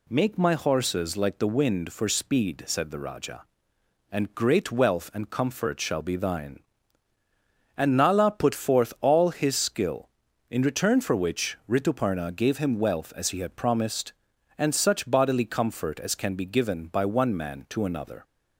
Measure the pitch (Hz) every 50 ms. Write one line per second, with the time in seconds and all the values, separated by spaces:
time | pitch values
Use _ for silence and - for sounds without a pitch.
0 | _ _ 110 139 196 214 208 185 175 170 165 147 - 147 135 131 123 - - 90
1 | 85 82 85 101 98 101 - _ 113 107 107 131 147 131 101 90 85 82 - -
2 | 113 101 - - - _ 143 131 107 90 71 - - - - 98 82 78 76 76
3 | 71 67 65 62 - - 62 58 - _ _ _ _ _ _ _ _ _ _ _
4 | _ _ 101 104 104 - _ - 117 120 151 202 - - 120 120 131 110 90 85
5 | - - - 107 107 - - - 127 127 123 - - 73 71 - - - 80 78
6 | 76 87 90 90 101 95 90 82 71 71 69 - _ _ _ _ _ _ _ _
7 | _ _ _ _ _ _ _ _ _ _ _ _ _ _ _ - 139 143 131 131
8 | 143 165 196 208 208 208 208 _ - 139 - - - - 135 127 117 - - -
9 | - 135 147 165 175 175 160 - 156 139 131 - - - _ - 98 82 69 -
10 | - _ _ _ _ _ _ _ _ _ - 123 127 143 135 - 180 208 247 262
11 | - - 135 98 90 85 82 - - - - _ _ - 113 139 135 170 139 -
12 | 117 101 95 90 85 85 87 - 110 131 139 139 151 143 120 101 110 107 90 80
13 | 76 - - - 92 - - 92 92 82 _ - - 120 117 117 110 110 - -
14 | - - _ _ _ _ _ _ _ _ _ - 151 151 147 - - 202 202 -
15 | - 123 123 131 135 131 131 123 117 - - - 117 113 - - - 80 73 -
16 | - - - - - 101 95 92 95 92 101 127 123 107 92 82 82 85 - 101
17 | 98 98 104 123 131 123 101 85 78 71 71 69 65 _ - 113 107 92 85 78
18 | 67 - 62 - - _ _ _ _ _ _